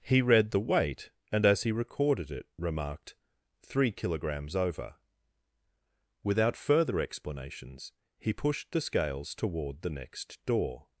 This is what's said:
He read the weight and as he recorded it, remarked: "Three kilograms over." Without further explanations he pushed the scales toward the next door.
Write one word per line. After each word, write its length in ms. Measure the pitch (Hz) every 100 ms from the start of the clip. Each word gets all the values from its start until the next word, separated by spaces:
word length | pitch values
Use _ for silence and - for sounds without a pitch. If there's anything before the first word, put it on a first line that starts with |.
He 200 | - 131
read 300 | 123 113 107
the 80 | 101
weight 520 | 117 175 76 71 - _ _
and 140 | 107
as 180 | 104 101
he 80 | 117
recorded 580 | 110 120 - 147 120 73
it, 180 | 69 - -
remarked: 580 | 85 78 73 73 - - _ _ _ _
"Three 300 | - 131 131
kilograms 640 | - 98 80 78 73 73
over." 400 | 92 90 - 57 - _ _ _ _ _ _ _ _ _ _ _ _
Without 340 | 101 101 110 -
further 420 | - 151 151 90
explanations 920 | 73 - - 69 67 - 64 65 - _ _ _
he 140 | 113
pushed 380 | - 147 143 -
the 100 | 170
scales 520 | - 98 76 69 73
toward 480 | - 104 82 71 71
the 80 | 90
next 560 | 71 64 - - -
door. 420 | - 117 76 64 - _